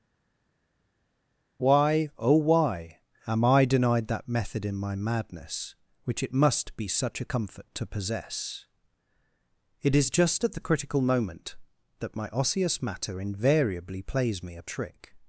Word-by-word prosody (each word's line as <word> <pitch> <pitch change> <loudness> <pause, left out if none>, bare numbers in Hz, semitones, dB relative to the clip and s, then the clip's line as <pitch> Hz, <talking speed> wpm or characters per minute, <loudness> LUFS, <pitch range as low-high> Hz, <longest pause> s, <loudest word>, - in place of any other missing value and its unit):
Why, 150 +4 +4
oh 130 +7 +5
why, 150 - +2 0.3
am 110 +1 +1
I 135 +2 +7
denied 120 -3 +2
that 115 -1 -4
method 110 -3 -3
in 100 -1 -3
my 100 0 -4
madness 100 -7 -5 0.3
which - - -3
it - - -5
must 140 0 +3
be 110 - -6
such 85 - -1
a - - -4
comfort 110 -6 -5
to - - -5
possess? 105 +2 -5 1.2
It 140 -1 +2
is 140 -2 +5
just 175 - +3
at - - -2
the - - -9
critical 145 -3 0
moment 120 -10 -1 0.4
that - - -8
my 110 -2 -6
osseous 135 - +1
matter 100 -6 -5
invariably 100 - 0
plays 115 -4 -2
me 90 -1 -11
a 85 - -13
trick. - - -9
120 Hz, 140 wpm, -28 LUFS, 100-140 Hz, 1.2 s, I